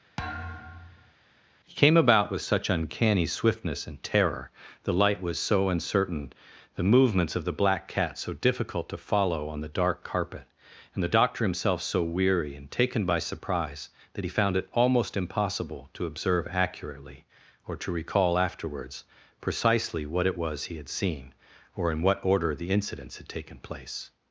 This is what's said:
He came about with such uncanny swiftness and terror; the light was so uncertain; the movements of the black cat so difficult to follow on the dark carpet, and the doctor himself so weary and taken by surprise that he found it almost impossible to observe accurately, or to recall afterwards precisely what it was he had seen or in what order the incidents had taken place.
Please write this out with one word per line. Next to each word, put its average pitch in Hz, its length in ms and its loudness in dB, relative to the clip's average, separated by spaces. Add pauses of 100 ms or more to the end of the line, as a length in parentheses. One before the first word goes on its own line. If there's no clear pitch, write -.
(1600)
He - 100 -20
came 156 220 8
about 110 340 6
with 101 100 -2
such - 280 0
uncanny 90 560 2
swiftness - 640 -2
and 71 160 -12
terror; 76 480 0 (320)
the 95 100 -2
light 98 280 2
was 87 180 -4
so 98 300 2
uncertain; 85 640 -2 (420)
the - 80 -2
movements 104 520 4
of 80 100 -2
the 85 80 0
black 95 340 0
cat 85 300 -2
so - 160 -6
difficult 95 560 -2
to - 80 -8
follow 87 520 0
on 76 120 -6
the 76 80 -6
dark 90 340 0
carpet, - 420 -4 (500)
and 90 80 0
the 87 60 0
doctor 117 360 2
himself 92 380 0
so 90 200 0
weary 85 520 2
and 71 160 -14
taken 123 340 0
by 87 140 2
surprise 80 680 -6 (240)
that 98 120 -4
he 87 40 -4
found 98 260 0
it 92 180 -2
almost 123 440 2
impossible 85 760 -4
to - 120 -4
observe 85 420 -2
accurately, 76 800 -6 (420)
or 85 100 -4
to - 140 -6
recall 87 480 2
afterwards 73 640 -4 (380)
precisely 95 640 0
what 87 220 0
it 90 120 0
was 78 280 -4
he 80 120 -8
had 73 100 -12
seen 73 460 -4 (420)
or 85 160 0
in 78 100 0
what 95 220 4
order 85 300 2
the 85 160 -6
incidents 95 480 -2
had - 100 -16
taken - 300 -10
place. - 540 -12 (200)